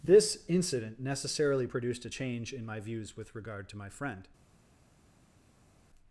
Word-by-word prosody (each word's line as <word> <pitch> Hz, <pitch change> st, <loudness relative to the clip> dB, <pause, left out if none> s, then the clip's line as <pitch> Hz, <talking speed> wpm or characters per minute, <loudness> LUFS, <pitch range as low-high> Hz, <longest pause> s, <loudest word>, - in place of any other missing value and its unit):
This 210 Hz, +4 st, +9 dB
incident 130 Hz, -11 st, +1 dB
necessarily 140 Hz, 0 st, +2 dB
produced 120 Hz, -1 st, -3 dB
a 115 Hz, -, -9 dB
change 120 Hz, 0 st, -5 dB
in 125 Hz, -4 st, -8 dB
my 110 Hz, -1 st, -7 dB
views 110 Hz, -1 st, -8 dB
with 110 Hz, +1 st, -13 dB
regard 100 Hz, -3 st, -10 dB
to 105 Hz, -, -13 dB
my 100 Hz, -1 st, -11 dB
friend. 100 Hz, -4 st, -7 dB
120 Hz, 140 wpm, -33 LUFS, 110-140 Hz, -, This